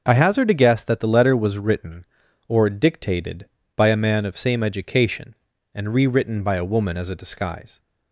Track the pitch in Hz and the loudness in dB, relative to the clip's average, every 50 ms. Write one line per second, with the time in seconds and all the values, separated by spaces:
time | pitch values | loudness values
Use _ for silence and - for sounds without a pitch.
0 | _ - 120 127 156 190 208 269 262 214 202 139 127 120 117 110 - - 117 - | _ 2 4 4 4 2 2 2 2 0 4 4 4 4 4 2 -2 -4 -4 -2
1 | - 110 110 117 123 131 131 117 107 104 101 101 101 107 110 - - 82 82 87 | 0 2 4 4 4 4 2 2 0 -2 -2 -2 0 -2 -2 -2 -4 -14 -16 -16
2 | - _ _ _ _ _ _ _ _ _ 113 113 107 104 101 101 127 165 - _ | -20 _ _ _ _ _ _ _ _ _ 2 2 2 2 0 0 0 0 0 _
3 | - 107 92 87 85 90 87 87 - _ _ _ _ _ _ - 107 110 110 110 | -4 -4 -4 -4 -4 -8 -12 -12 -16 _ _ _ _ _ _ 2 2 4 4 2
4 | 107 110 107 107 104 101 - - - 127 123 117 110 107 101 101 - - - 131 | 0 0 0 0 -2 -4 -8 -4 -2 -2 -2 0 -2 -4 -4 -6 -10 -2 0 0
5 | 120 107 - - - - - _ _ _ _ _ _ _ _ 104 101 104 110 131 | 0 0 -2 -10 -14 -20 -20 _ _ _ _ _ _ _ _ -10 -8 -2 0 0
6 | 135 131 120 135 - - 110 104 95 101 98 90 90 92 107 113 107 95 85 90 | 0 2 2 0 -2 -2 -6 -4 -2 -2 -2 -2 -2 -2 -2 -2 -2 -2 -4 -4
7 | 90 90 95 - - - - - 101 87 82 - - - - _ _ _ _ _ | -6 -8 -8 -10 -10 -14 -8 -8 -8 -8 -8 -12 -16 -20 -20 _ _ _ _ _
8 | _ _ | _ _